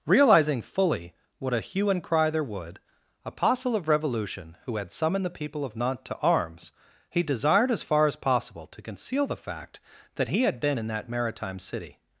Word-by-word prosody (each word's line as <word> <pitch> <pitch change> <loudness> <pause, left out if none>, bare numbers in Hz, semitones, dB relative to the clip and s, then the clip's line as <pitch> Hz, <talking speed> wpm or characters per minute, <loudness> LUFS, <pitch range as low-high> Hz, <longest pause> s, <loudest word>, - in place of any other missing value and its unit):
Realizing 155 - +7
fully 155 - -1 0.2
what 130 -1 -3
a 120 - +1
hue 200 - 0
and 185 -2 0
cry 160 -1 +2
there 155 0 0
would 95 - -8 0.4
apostle 255 -2 +1
of 185 -7 -3
revolution 110 - -1
who 115 -4 -3
had 100 -3 -5
summoned 170 - 0
the 180 -1 -5
people 150 -1 -5
of 125 -5 -6
Nantes 125 +3 -2
to - - -6
arms, 80 -1 0 0.4
he 175 - +2
desired 155 - +3
as 240 - 0
far 155 -1 +4
as 145 - -1
possible 120 - -1
to 105 - -16
conceal 255 - -2
the - - -4
fact - - -10 0.4
that - - -1
he - - +2
had 130 - +1
been 145 -1 +1
in 110 - -5
that 110 +1 -4
maritime 115 -5 -4
city. 95 - -7
140 Hz, 190 wpm, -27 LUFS, 110-170 Hz, 0.4 s, Realizing